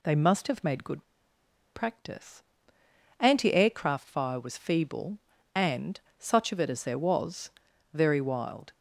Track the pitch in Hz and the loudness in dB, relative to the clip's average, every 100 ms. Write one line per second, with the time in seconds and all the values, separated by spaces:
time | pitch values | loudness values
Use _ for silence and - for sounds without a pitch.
0 | - 151 160 202 - 254 160 135 - 143 | 2 4 4 2 -2 -2 -2 -4 -6 -10
1 | _ _ _ _ _ _ _ - 226 - | _ _ _ _ _ _ _ -6 -6 -6
2 | - - - - _ _ _ _ _ _ | -14 -14 -16 -20 _ _ _ _ _ _
3 | _ _ 247 285 214 175 214 - 151 139 | _ _ 4 4 4 4 4 2 -2 -4
4 | - 151 131 127 123 - - 165 151 117 | -4 -4 -2 -4 -8 -10 -2 0 0 -4
5 | 170 208 _ _ _ 185 180 127 - 196 | -8 -10 _ _ _ 0 0 0 -6 -10
6 | _ _ - 226 - 190 139 123 - 123 | _ _ 2 2 2 -4 -2 -4 -4 -2
7 | 170 175 - 185 - _ _ _ _ 151 | 0 0 -2 -10 -16 _ _ _ _ 0
8 | 156 143 131 127 117 - - _ | 2 2 0 -4 -6 -10 -16 _